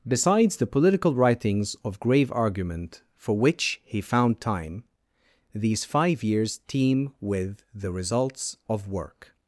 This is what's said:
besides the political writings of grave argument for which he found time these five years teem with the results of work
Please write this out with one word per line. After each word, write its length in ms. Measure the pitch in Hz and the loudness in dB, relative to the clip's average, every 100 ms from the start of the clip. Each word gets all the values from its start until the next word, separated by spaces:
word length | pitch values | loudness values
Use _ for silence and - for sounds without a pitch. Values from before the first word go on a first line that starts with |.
| 117 | -2
besides 500 | 123 175 208 226 - | 0 4 4 4 2
the 80 | |
political 480 | - 139 175 190 170 | 0 4 4 4 2
writings 640 | 127 123 117 110 101 104 - | 4 4 4 0 0 -2 -6
of 160 | 113 95 | -10 -4
grave 320 | 117 135 131 | 2 2 2
argument 720 | 120 110 92 90 82 85 - _ _ | 0 0 -2 -4 -6 -10 -14 _ _
for 200 | - 104 | -4 2
which 440 | 127 - - - | 2 2 -6 -6
he 160 | _ 107 | _ -8
found 400 | - 120 120 110 | -2 2 2 0
time 460 | 117 95 80 92 - _ _ _ _ _ _ | -4 -4 -6 -12 -16 _ _ _ _ _ _
these 300 | 107 110 110 | -2 -2 -2
five 400 | - 147 175 170 | -2 0 0 0
years 380 | 107 107 110 - - | 0 0 0 -6 -6
teem 440 | 135 131 131 139 _ | 0 2 2 -2 _
with 440 | 104 95 95 101 _ | -4 -2 -4 -8 _
the 160 | 101 98 | -10 -6
results 640 | 90 90 117 131 131 - - - | -6 -2 -2 -2 -4 -12 -12 -6
of 180 | 110 98 | -6 -4
work 460 | 95 76 _ - _ | -6 -8 _ -20 _